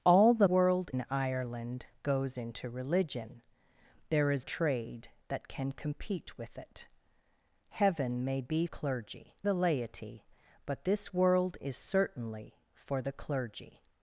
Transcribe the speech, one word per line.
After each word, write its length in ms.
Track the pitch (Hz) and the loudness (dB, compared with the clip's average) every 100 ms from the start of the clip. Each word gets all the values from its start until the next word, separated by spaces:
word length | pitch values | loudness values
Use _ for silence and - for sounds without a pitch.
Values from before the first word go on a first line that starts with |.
All 300 | 185 185 220 | 8 8 8
the 140 | 226 190 | 8 6
world 440 | 180 180 185 175 | 6 4 2 0
in 120 | 127 - | -4 -2
Ireland 760 | 135 131 131 123 120 120 127 - - | -2 -2 -2 -4 -6 -6 -8 -10 -6
goes 340 | 147 135 135 127 | -2 0 -2 -4
into 320 | 117 113 123 | -8 -8 -8
religion. 720 | 123 127 180 160 123 113 120 _ _ _ _ _ - - | -6 0 0 0 -4 -8 -16 _ _ _ _ _ -20 -2
There 220 | 151 147 | 2 2
is 160 | 139 | 0
trade 680 | - - 160 127 117 120 - _ _ | -2 -2 0 0 -4 -10 -14 _ _
that 220 | 135 - | -8 -6
can 240 | - 135 | -6 -6
compete 640 | - 151 143 - 190 - - | -4 -6 -6 -4 -6 -6 -14
with 200 | 113 - | -12 -12
it. 300 | - - - _ _ _ _ _ _ _ _ | -14 -18 -18 _ _ _ _ _ _ _ _
Heaven 520 | - 202 170 127 123 | 2 2 4 -2 0
may 160 | 131 135 | 0 -2
be 260 | 123 160 | 0 0
clergy 720 | 170 - 147 127 107 - - _ | -2 -2 -2 -2 -6 -16 -18 _
the 120 | 202 | -2
laity, 720 | 180 175 143 117 - 110 113 _ _ _ _ | 2 2 2 -2 -8 -12 -14 _ _ _ _
but 200 | - 139 | -8 -4
this 280 | - 202 - | 0 -2 0
world 440 | 180 185 185 180 - | 2 4 4 2 -4
is 160 | 139 | -8
certainly 760 | 127 - 190 196 - 113 107 113 _ _ | -8 0 0 0 -2 -8 -8 -12 _ _
for 280 | _ - 139 | _ -6 -4
the 100 | 127 | -4
clergy." 720 | - - 139 120 - - - _ _ | -8 -4 -4 -4 -10 -18 -20 _ _